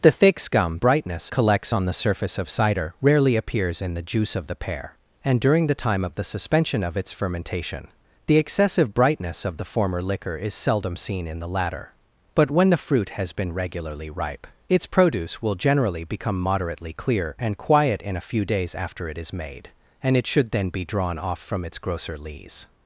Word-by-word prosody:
The 160 - +11
thick 195 -2 +6
scum 85 -1 +2
brightness 125 - +2
collects 105 -6 +2
on 95 - +1
the 90 - -1
surface - - +1
of - - -3
cider 95 -7 +1
rarely 140 -3 +6
appears 100 -5 -1
in 90 -3 -4
the 85 0 -8
juice 110 +1 0
of 95 -6 -4
the - - -7
pear, - - -8 0.3
and 125 -3 +3
during 155 +4 +5
the 145 -1 0
time 100 -6 0
of 90 - -9
the - - -4
suspension 155 -10 +1
of 85 -1 -5
its 95 -1 -3
fermentation, 90 -4 -5 0.4
the 155 - +7
excessive 165 - +3
brightness 125 - +2
of 95 -5 -5
the - - -6
former 95 -6 -1
liquor 95 -3 -4
is 105 0 -3
seldom 95 -5 +1
seen 90 -2 -2
in 80 +1 -8
the 85 +1 -8
latter; 90 -2 -4 0.4
but 150 -2 +5
when 180 +5 +5
the 175 - +4
fruit 125 -10 0
has 90 -4 -5
been 90 -3 -4
regularly 80 -4 -6
ripe, 75 - -7 0.2
its 185 0 +3
produce 165 - +2
will 105 -3 -1
generally 105 -7 +1
become 100 +1 -4
moderately 90 -3 -3
clear 95 -11 -2
and 110 -4 -3
quiet 150 -3 +3
in 100 -3 -6
a 85 - -8
few 105 -3 -1
days 95 -6 -1
after 85 -3 -7
it 80 - -9
is 85 +2 -5
made, 75 -8 -10 0.3
and 130 -1 +3
it 125 -3 +2
should 135 -7 +2
then 95 -2 0
be 90 -1 -5
drawn 90 -2 -2
off 90 0 -5
from 95 -2 -5
its - - -3
grosser 85 -3 -5
lees. 75 -1 -7
95 Hz, 200 wpm, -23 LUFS, 85-125 Hz, 0.4 s, The